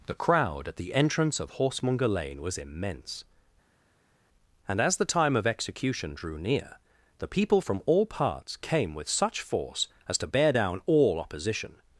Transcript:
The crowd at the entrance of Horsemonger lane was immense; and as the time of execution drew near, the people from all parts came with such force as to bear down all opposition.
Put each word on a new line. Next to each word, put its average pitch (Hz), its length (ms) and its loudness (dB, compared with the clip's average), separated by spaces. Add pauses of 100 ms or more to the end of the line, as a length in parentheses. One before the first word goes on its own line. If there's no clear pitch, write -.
The - 80 -4
crowd 120 520 2
at - 100 -10
the - 180 -8
entrance 151 440 2
of - 140 -6
Horsemonger 127 580 0
lane 71 300 -4
was 87 160 -4
immense; 76 680 -8 (1400)
and 98 140 0
as 156 160 2
the 208 80 0
time 151 320 2
of 104 100 2
execution 113 680 -2
drew 78 240 -8
near, 98 400 -2 (400)
the - 100 -6
people 202 320 4
from 101 280 0
all 190 200 4
parts 101 500 -4
came 104 380 -2
with 76 140 -8
such - 340 -2
force - 460 -4 (200)
as - 100 -4
to - 100 -4
bear 143 260 4
down 98 380 0
all 131 320 6
opposition. 104 560 -6 (240)